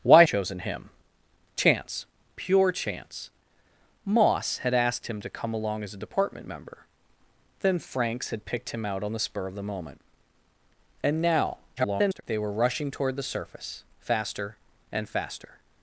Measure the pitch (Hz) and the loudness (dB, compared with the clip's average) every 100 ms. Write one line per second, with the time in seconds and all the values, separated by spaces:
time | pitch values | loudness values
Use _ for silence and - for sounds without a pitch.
0 | 117 156 165 104 92 90 101 80 - - | 12 10 10 6 0 -4 -4 -6 -10 -20
1 | _ _ _ _ _ - 175 107 - - | _ _ _ _ _ 0 2 2 -4 -12
2 | - _ _ - - 190 190 180 - 82 | -12 _ _ -12 2 4 4 0 -4 -6
3 | - - - _ _ _ _ _ _ _ | -10 -14 -16 _ _ _ _ _ _ _
4 | - 220 156 85 - - 127 123 120 - | 0 4 4 4 -2 -4 0 2 0 -2
5 | - 107 101 - 113 110 110 107 104 101 | -8 -8 -8 -6 -4 -2 -2 -4 -6 -10
6 | 101 - 196 - - 82 - - - _ | -4 0 -2 -4 -10 -10 -12 -18 -20 _
7 | _ _ _ _ _ _ 190 180 - 131 | _ _ _ _ _ _ 0 0 -2 -2
8 | 117 120 - 110 - 120 - 117 107 98 | 0 -2 -4 -6 -4 -6 -4 -4 -2 -2
9 | 104 110 - 101 95 98 101 98 78 69 | -2 -4 -4 -4 -4 -4 -4 -4 -8 -12
10 | _ _ _ _ _ _ _ _ _ _ | _ _ _ _ _ _ _ _ _ _
11 | 143 156 170 160 90 - _ - 113 98 | -2 2 2 2 2 -2 _ -4 -2 0
12 | 101 - - 110 107 104 123 - 147 - | -2 -6 -4 -2 -2 2 0 0 -6 -2
13 | 135 131 131 101 85 - - - - _ | -2 -2 -6 -6 -8 -12 -14 -14 -18 _
14 | - 113 107 - 101 - _ _ _ 110 | -2 -2 -2 -6 -8 -10 _ _ _ -6
15 | 107 104 82 - - - _ _ | -2 -4 -4 -12 -16 -20 _ _